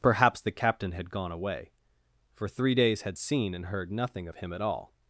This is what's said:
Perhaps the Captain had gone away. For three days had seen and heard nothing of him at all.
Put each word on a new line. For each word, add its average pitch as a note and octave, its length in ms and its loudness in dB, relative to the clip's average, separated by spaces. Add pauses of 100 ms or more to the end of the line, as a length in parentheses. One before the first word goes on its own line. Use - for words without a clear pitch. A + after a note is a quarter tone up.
Perhaps A#2+ 400 4
the G#2+ 100 -2
Captain G2+ 420 0
had F2 180 -8
gone F#2 200 -4
away. E2+ 400 -6 (640)
For G#2 140 -6
three B2+ 260 2
days A#2 280 6
had F#2+ 180 -8
seen A2+ 360 0
and F2+ 140 -8
heard F#2 240 -4
nothing G#2 380 -4
of E2 100 -12
him F2+ 160 -8
at F2 80 -6
all. G2+ 320 -4 (180)